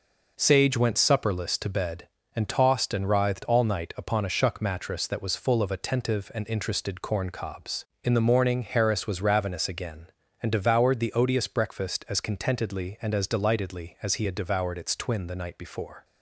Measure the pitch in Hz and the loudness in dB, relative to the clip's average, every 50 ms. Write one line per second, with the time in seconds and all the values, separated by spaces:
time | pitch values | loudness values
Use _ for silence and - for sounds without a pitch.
0 | _ _ _ _ _ _ _ - - - 147 139 139 139 131 117 120 117 104 - | _ _ _ _ _ _ _ -2 4 6 6 6 6 4 4 4 2 2 4 2
1 | - - 143 131 - 110 92 90 87 - - - - 104 92 101 90 85 82 85 | 4 4 4 4 4 0 0 0 -2 -4 -4 -4 -4 -4 -2 -2 -2 -2 -4 -8
2 | - _ _ _ _ _ _ 117 107 - - - 131 131 135 123 - - - 98 | -12 _ _ _ _ _ _ -4 -2 0 2 4 4 4 4 2 0 -2 -2 -2
3 | 98 95 104 101 101 101 98 - - - 120 123 120 110 101 87 85 - - - | 0 2 2 4 4 2 0 -2 0 2 2 4 4 2 0 -2 -4 -6 -8 -10
4 | - - 117 107 101 92 - - - 120 - - 110 101 92 90 - - 92 87 | -4 -2 0 0 0 0 0 2 2 0 0 0 -2 -2 -2 -4 -4 -6 -6 -6
5 | - - 104 98 101 95 - - - 131 123 117 107 90 95 - - - 131 127 | -4 -6 -6 -4 -4 -6 -6 -2 0 2 2 2 2 0 -2 -4 -2 -2 -2 -2
6 | - - 110 104 98 - - 110 104 - 113 107 - - 101 - - 101 92 - | 0 0 -2 -2 -2 -6 -6 -6 -4 -2 -2 -2 -2 -2 -4 -2 -4 -4 -6 -6
7 | - - 110 101 95 92 - - - 80 80 - - - - - - _ _ _ | -4 -2 -2 0 0 -2 -6 -6 -8 -8 -8 -12 -10 -10 -10 -10 -10 _ _ _
8 | - 123 120 117 113 117 123 127 127 127 123 127 120 - - 120 113 110 107 - | 0 2 2 4 6 6 6 6 4 2 0 0 -4 0 2 2 4 4 2 0
9 | - - 98 87 98 104 104 107 95 98 90 85 - - 87 82 90 82 78 78 | -2 -4 -4 0 2 2 2 4 2 0 -4 -4 -4 -6 -4 -6 -8 -8 -10 -12
10 | 82 - _ _ _ _ _ _ - 113 110 104 95 117 113 117 123 127 131 113 | -18 -20 _ _ _ _ _ _ -2 0 0 2 4 4 4 6 4 4 4 2
11 | 120 107 - 117 123 131 127 120 - - _ 120 110 - - - 95 92 - - | 0 0 2 2 2 2 2 0 -2 0 _ -2 -2 -2 -2 -6 -6 -4 -4 -8
12 | - - 101 - - - 104 - - - 127 113 113 101 98 95 90 92 101 - | -6 -4 -4 -4 -2 -2 -4 -2 0 -2 0 0 -2 -4 -2 -4 -4 -6 -6 -6
13 | - 107 104 101 95 - 113 104 98 107 117 107 98 90 92 90 85 82 - _ | -4 0 0 0 0 0 0 2 2 2 2 2 -2 -4 -6 -8 -10 -10 -10 _
14 | - 104 - - 110 98 90 104 92 87 98 92 92 90 87 87 85 - - - | -4 -4 -2 0 -2 -2 -2 -4 -2 0 0 0 0 -2 -4 -6 -6 -6 -6 -4
15 | - - 117 101 90 85 90 92 87 87 - - 85 - - - 85 80 - - | -2 -2 -2 -2 -2 -4 -6 -6 -6 -8 -8 -12 -14 -10 -8 -8 -8 -8 -12 -20
16 | _ _ _ _ | _ _ _ _